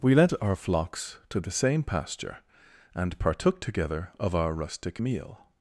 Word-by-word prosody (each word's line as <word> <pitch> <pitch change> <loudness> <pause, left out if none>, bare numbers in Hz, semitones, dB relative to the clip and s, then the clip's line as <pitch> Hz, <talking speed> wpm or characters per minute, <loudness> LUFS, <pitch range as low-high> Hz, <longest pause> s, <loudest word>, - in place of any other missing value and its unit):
"We 130 +1 +7
led 170 +4 +9
our 100 -3 +2
flocks 85 -1 -2
to - - -1
the 100 - -7
same 135 - +3
pasture, 85 - -4 0.6
and 90 0 -3
partook 185 +1 +2
together 80 - -3
of 100 -3 -1
our 80 -2 +2
rustic 80 +6 -5
meal. 120 -2 -4
95 Hz, 160 wpm, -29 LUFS, 80-130 Hz, 0.6 s, led